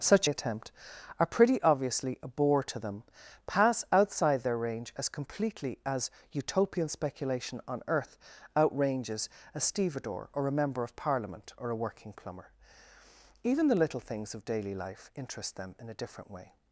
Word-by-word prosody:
Such 195 -5 +7
attempt 115 - 0 0.5
are 165 - +5
pretty 240 +8 +6
obviously 130 -4 +3
a - - -8
bore 145 +2 +3
to - - -6
them, 105 0 -7 0.4
pass 215 +4 +4
outside 180 -8 +5
their 120 0 0
range 115 0 -4
as 135 - +1
completely 150 - -5
as 135 -4 -1 0.2
Utopian 170 +3 0
speculation 140 -4 -4
on - - -6
earth - - -1 0.4
outranges 135 -7 +2 0.2
a 150 - -6
stevedore 180 -9 -1
or 140 -1 -1
a 140 +1 0
member 135 -4 0
of 120 - -8
Parliament 110 -9 -3
or 120 - -6
a 115 - -1
working 110 -2 -7
plumber. - - -14 0.9
Even 275 +7 +4
the 255 - +6
little 160 -8 +2
things 105 -3 -8
of 110 -3 -13
daily 105 -4 -3
life 95 +1 -9
interest 125 -6 -7
them 95 -1 -10
in 115 -2 -14
a 110 - -14
different - - -10
way. - - -15
135 Hz, 160 wpm, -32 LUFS, 115-155 Hz, 0.9 s, Such